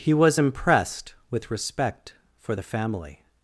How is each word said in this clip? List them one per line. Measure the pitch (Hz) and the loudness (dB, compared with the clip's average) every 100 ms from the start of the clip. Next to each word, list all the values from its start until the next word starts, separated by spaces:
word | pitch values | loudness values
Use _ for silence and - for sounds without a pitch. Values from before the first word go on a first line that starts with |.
He | - | 2
was | 151 160 151 | 4 4 6
impressed | 143 131 - 139 90 - - - _ | 2 0 2 2 2 -10 -16 -20 _
with | 117 - | -6 -4
respect | 107 - - 127 - - _ _ _ | -8 -6 -4 -4 -4 -20 _ _ _
for | - | -8
the | 101 | -8
family. | - 113 113 104 76 71 _ _ | -6 -6 -4 -6 -10 -18 _ _